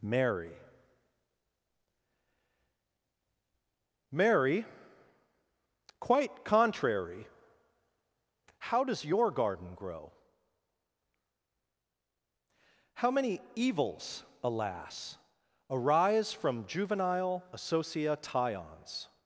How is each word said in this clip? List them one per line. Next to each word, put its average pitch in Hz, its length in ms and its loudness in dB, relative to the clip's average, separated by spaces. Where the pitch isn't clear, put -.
Mary, 104 540 0
Mary, 180 540 4
Quite - 440 0
contrary, 110 840 2
How 247 260 0
does 247 220 -2
your 196 240 2
garden 95 460 -2
grow?" 82 360 -10
How 247 160 2
many 262 280 0
evils, 165 680 -2
alas! 104 760 -4
arise 165 640 2
from 117 340 -2
juvenile 185 760 -2
associa 156 680 0
tions 95 840 -4